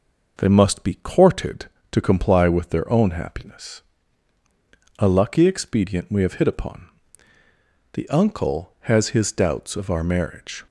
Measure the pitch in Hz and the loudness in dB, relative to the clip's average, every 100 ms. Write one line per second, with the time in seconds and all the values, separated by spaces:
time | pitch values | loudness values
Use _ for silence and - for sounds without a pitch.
0 | _ _ _ - 98 101 98 - - 87 | _ _ _ -2 4 4 4 0 -6 -6
1 | - - 185 - - - - _ _ 113 | -4 4 4 4 -10 -12 -20 _ _ -4
2 | - 92 - 92 87 85 - 82 - 117 | 0 0 2 4 4 2 -2 -4 0 0
3 | 104 85 - - - - - - _ _ | 0 -2 -10 -14 -16 -20 -20 -20 _ _
4 | _ _ _ _ _ _ _ _ _ - | _ _ _ _ _ _ _ _ _ -2
5 | 101 92 98 - 175 185 - 113 98 90 | 2 2 2 2 2 2 -4 -4 -2 -4
6 | - 101 92 - 147 - - - - _ | -4 -2 -2 0 -2 -2 -10 -12 -20 _
7 | _ _ _ _ _ _ _ _ _ - | _ _ _ _ _ _ _ _ _ -12
8 | - 151 208 - 71 73 90 _ - 110 | -2 0 0 -2 -4 -4 -8 _ 0 0
9 | 107 120 104 - 90 64 - - 95 85 | 2 -2 -2 -2 -2 -2 -8 -10 -4 -4
10 | 82 90 85 - - - - | -2 -2 -4 -10 -16 -16 -16